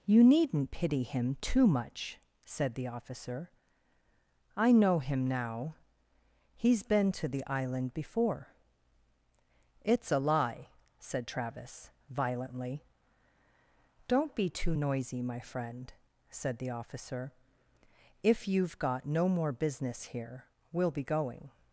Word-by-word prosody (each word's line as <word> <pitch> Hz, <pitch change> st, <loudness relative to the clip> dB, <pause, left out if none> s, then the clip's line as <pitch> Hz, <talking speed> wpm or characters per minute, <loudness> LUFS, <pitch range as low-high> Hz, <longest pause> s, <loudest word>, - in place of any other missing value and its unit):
"You 220 Hz, +3 st, +9 dB
needn't 255 Hz, -, +7 dB
pity 150 Hz, -7 st, -1 dB
him 125 Hz, +2 st, -2 dB
too 260 Hz, -1 st, +5 dB
much," 130 Hz, -, -1 dB, 0.2 s
said 140 Hz, -5 st, -3 dB
the 125 Hz, +1 st, -5 dB
officer. 125 Hz, +5 st, -9 dB, 1.1 s
"I 230 Hz, +3 st, +6 dB
know 200 Hz, -7 st, +8 dB
him 135 Hz, -3 st, -1 dB
now. 125 Hz, +3 st, -3 dB, 0.8 s
He's 235 Hz, -2 st, +4 dB
been 205 Hz, -1 st, +3 dB
to 160 Hz, -, -3 dB
the 135 Hz, 0 st, -4 dB
Island 130 Hz, -2 st, -2 dB
before." 215 Hz, -, -1 dB, 1.3 s
"It's 230 Hz, -3 st, +1 dB
a 140 Hz, -, +5 dB
lie," 145 Hz, -3 st, +1 dB, 0.3 s
said 125 Hz, -3 st, -6 dB
Travis, 115 Hz, -, -8 dB, 0.2 s
violently. 125 Hz, +1 st, -4 dB, 1.2 s
"Don't 275 Hz, +4 st, +2 dB
be 200 Hz, -6 st, 0 dB
too 170 Hz, +2 st, -3 dB
noisy, 135 Hz, -5 st, -1 dB
my 125 Hz, 0 st, -5 dB
friend," 125 Hz, 0 st, -9 dB, 0.4 s
said 125 Hz, -4 st, -5 dB
the 130 Hz, -1 st, -5 dB
officer. 125 Hz, +2 st, -8 dB, 0.9 s
"If 225 Hz, +1 st, +4 dB
you've 190 Hz, -4 st, 0 dB
got 130 Hz, +1 st, -1 dB
no 160 Hz, +5 st, +2 dB
more 170 Hz, -5 st, +1 dB
business 130 Hz, -2 st, -3 dB
here, 120 Hz, +2 st, -10 dB, 0.2 s
we'll 175 Hz, 0 st, +1 dB
be 145 Hz, -1 st, -4 dB
going." 150 Hz, 0 st, -3 dB
140 Hz, 120 wpm, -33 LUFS, 125-180 Hz, 1.3 s, You